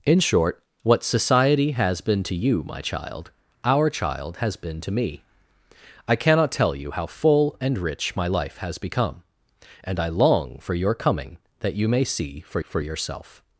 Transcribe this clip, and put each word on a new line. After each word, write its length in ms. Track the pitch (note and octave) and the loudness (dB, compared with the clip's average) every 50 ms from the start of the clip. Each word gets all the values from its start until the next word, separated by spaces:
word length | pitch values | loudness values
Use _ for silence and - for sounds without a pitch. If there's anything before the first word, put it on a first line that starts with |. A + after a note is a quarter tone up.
| _ | _
In 160 | C#3 D#3+ F#3 | 4 4 4
short, 440 | E3+ - - F2+ E2 E2 - _ _ _ _ _ | 4 4 4 4 2 2 -2 _ _ _ _ _
what 220 | _ A2+ A#2 - - | _ 2 4 4 2
society 680 | - - A2+ - - C3+ B2+ C3 C#3 D3 C#3 C#3+ D3+ | -2 -2 -2 2 4 4 4 6 4 4 2 2 0
has 300 | C#3 A#2 G#2+ F#2 F#2 - | 0 0 0 0 0 0
been 220 | - A2 G#2+ G2 F2+ | 0 0 0 0 0
to 120 | - F#2+ | -2 -4
you, 280 | F2 G#2 C3+ A#2+ F2 C#2+ | 0 0 2 0 0 -2
my 180 | - - - | -6 -10 -8
child 480 | - - - - - - G#1+ - F2+ - _ _ _ _ _ _ - | -8 -6 -6 -6 -6 -8 -10 -10 -12 -14 _ _ _ _ _ _ 0
our 280 | A#2+ C3+ D3 D3+ D#3 | 0 2 2 2 0
child 460 | - - - D2+ C2+ C2+ C#2+ D#2+ E2+ | 0 -2 -4 -2 -2 -4 -8 -10 -6
has 180 | - A#2+ G#2+ F#2 | -4 -4 -4 -4
been 260 | - - E2 D#2 E2 | -4 -8 -6 -6 -6
to 80 | E2 - | -6 -4
me! 320 | G2 A#2+ B2 E2+ D2+ - _ _ _ _ _ _ _ _ _ _ - - - - - - _ | -2 -2 -2 -2 -4 -8 _ _ _ _ _ _ _ _ _ _ -20 -20 -20 -20 -20 -16 _
I 80 | - A#2+ | 0 0
cannot 360 | - - D#3 D#3 D#3+ D#3+ - | 2 4 4 4 4 4 0
tell 220 | - - A2+ F2 C#2+ | 2 0 0 0 0
you 160 | C#2 C#2 C#2+ | -2 -8 -6
how 160 | - - E2+ | -6 -6 -6
full 500 | - - - - D#3+ D3 D3 D3+ D3 - - | -8 -8 2 4 4 6 6 4 0 -2 -4
and 160 | - - C3 | -2 -2 -2
rich 380 | G2 F2 D#2+ C#2+ - - - - | 0 -2 -2 -4 -4 -6 -4 -2
my 120 | G2 F2 | -2 0
life 300 | F2 F#2+ F2 D2 C#2 - | 0 0 0 -2 -4 -8
has 220 | - F#2 F2+ F2 - | -8 -8 -8 -6 -6
become, 420 | - F2+ - B2+ A#2 E2+ - - _ _ _ _ _ _ _ _ - - - - - | -8 -4 -2 -2 -2 -2 -4 -10 _ _ _ _ _ _ _ _ -20 -20 -20 -14 -6
and 160 | F#2 F#2+ F2+ | -4 -2 -2
I 100 | E2 E2 | -2 -2
long 480 | E2 F2+ C3 D#3 C#3 F2 C#2+ A#1+ A#1+ | 2 4 4 4 4 2 0 -4 -12
for 160 | - - - F2 | -12 -6 -4 -2
your 220 | F2 F2+ G2+ A2+ | 0 0 0 -2
coming 420 | - - D3+ G#2+ D2+ - - - - _ _ _ _ | 0 0 0 0 0 -6 -10 -16 -20 _ _ _ _
that 160 | - G2+ - | -6 -4 -2
you 120 | G2+ G#2 | 0 0
may 160 | A2 A#2+ B2+ C#3 | 0 2 0 0
see 360 | - - - E2+ C#2+ C#2+ D2 | -2 -2 -6 -6 -6 -8 -14
for 200 | - - - F2 | -16 -6 -6 -6
for 200 | D#2+ _ - E2+ | -6 _ -6 -6
yourself. 640 | D2+ D2+ D#2 - - - - - - - - - _ _ _ | -4 -4 -6 -8 -8 -8 -10 -12 -14 -18 -20 -20 _ _ _